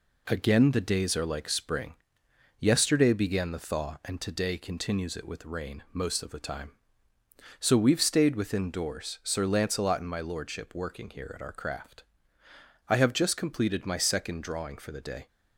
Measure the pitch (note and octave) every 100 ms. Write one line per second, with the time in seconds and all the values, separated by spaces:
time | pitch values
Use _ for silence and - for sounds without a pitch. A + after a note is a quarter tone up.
0 | _ _ - G2 G#2+ G#2+ C#3 A#2+ F#2+ F#2+
1 | F#2 D#2+ E2 D2+ - - - D2+ - -
2 | _ _ _ _ _ _ G2 A#2 - D3
3 | C3 G#2+ G2 F#2 F2 E2 - D#2 D2+ D#2
4 | - F2+ - E2 F#2 F2+ - F2 - G2
5 | F2+ - - E2 D#2+ E2+ C#2 C#2 - F2+
6 | F2+ - - - - C#2+ D2 _ _ _
7 | _ _ _ _ - - - B2 A2+ E3
8 | - D#3+ D3+ A2+ G2 G#2 F#2 F#2 D#2+ D2+
9 | - - - - F#2+ G#2 G#2+ - G2 F2+
10 | F2 E2+ E2 E2+ D2 - D#2 F2 F2+ -
11 | - - C2 - - - - C2+ - -
12 | _ _ _ _ - - - _ - B2
13 | B2+ - F3 - E3 - A2 F#2+ F#2+ F2
14 | - G2 - E2+ E2 D#2+ D#2 C#2 - C#2+
15 | C#2 B1+ - _ _